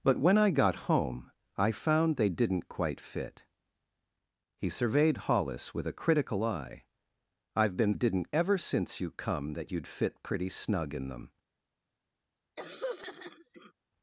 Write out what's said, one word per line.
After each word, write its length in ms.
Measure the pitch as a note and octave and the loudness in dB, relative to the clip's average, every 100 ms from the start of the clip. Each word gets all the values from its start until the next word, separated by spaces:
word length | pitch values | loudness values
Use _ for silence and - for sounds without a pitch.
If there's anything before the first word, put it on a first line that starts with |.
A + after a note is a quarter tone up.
But 160 | C3 B2+ | 4 4
when 180 | D#3 G#3 | 4 6
I 120 | G#3+ | 4
got 380 | C#3 G2+ - - | 4 4 2 0
home 440 | D3+ C#2+ B1 - _ _ - | 2 2 -4 -12 _ _ 0
I 140 | G#2 | 0
found 440 | G#2+ - D#3 E3 | 2 0 2 2
they 140 | C3+ G#2 | 2 2
didn't 380 | E2+ A2+ F#2 - | 2 2 0 -2
quite 320 | - E2 C#2+ | -4 -4 -4
fit." 460 | - - A#1+ - _ _ _ _ _ _ _ _ _ _ _ _ | -8 -8 -8 -10 _ _ _ _ _ _ _ _ _ _ _ _
He 120 | F#2 | -6
surveyed 480 | - A#2 C3+ D#3+ B2 | -2 0 2 2 0
Hollis 560 | - A#2 C#2+ B1 - | 0 0 0 -6 -6
with 120 | E2+ | -6
a 80 | D#2+ | -6
critical 500 | - - D#3 - G2+ | -4 0 0 0 -2
eye. 420 | A2+ F2+ A#1+ A#1 _ _ _ _ _ _ _ | -2 -4 -8 -14 _ _ _ _ _ _ _
"I've 220 | - A2 F#2 | 0 2 4
been 160 | G#2 | 2
didn't' 380 | G2 A#2 F#2 E2+ | 4 2 2 0
ever 260 | D#3 F3 F#3+ | 0 2 0
since 420 | - A#2+ F2+ - | 0 0 -2 -2
you 100 | F2 | -4
come 420 | - - D#2 D2 | -4 -2 -2 -2
that 180 | D#2 D2 | -6 -4
you'd 160 | F2 D2+ | -6 -6
fit 360 | - G2+ _ | -2 -2 _
pretty 260 | - G2 F#2 | -6 -4 -4
snug 460 | - - G2 D2+ | -4 -2 0 0
in 140 | D2 C2+ | -4 -6
them." 240 | B1 A1+ _ _ _ _ _ _ _ _ _ _ _ _ - F4 - B4+ G#4+ G4+ E4+ - - _ - - _ _ _ | -8 -14 _ _ _ _ _ _ _ _ _ _ _ _ -16 -14 -8 -6 -6 -12 -14 -18 -18 _ -20 -20 _ _ _